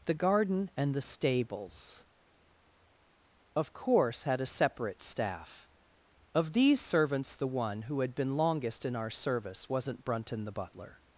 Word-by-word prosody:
The 165 Hz, -, +2 dB
garden 190 Hz, +2 st, +3 dB
and 140 Hz, +1 st, +1 dB
the 140 Hz, -, -1 dB
stables 125 Hz, -2 st, -3 dB, 1.5 s
of 155 Hz, 0 st, -1 dB
course 180 Hz, -, +3 dB
had 130 Hz, -3 st, +1 dB
a 130 Hz, -, -1 dB
separate -, -, 0 dB
staff. -, -, -6 dB, 0.7 s
"'Of 160 Hz, 0 st, +2 dB
these 275 Hz, +2 st, +7 dB
servants 145 Hz, -, +1 dB
the 135 Hz, -, -2 dB
one 115 Hz, -5 st, -3 dB
who 140 Hz, +4 st, -3 dB
had 130 Hz, -1 st, -1 dB
been 135 Hz, 0 st, -1 dB
longest 155 Hz, -8 st, 0 dB
in 125 Hz, -2 st, -2 dB
our 110 Hz, -1 st, -3 dB
service 115 Hz, -4 st, -4 dB
wasn't 130 Hz, -1 st, -3 dB
Brunton 115 Hz, -2 st, -3 dB
the 105 Hz, -, -7 dB
butler. 105 Hz, -, -10 dB
135 Hz, 145 wpm, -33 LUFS, 120-160 Hz, 1.5 s, these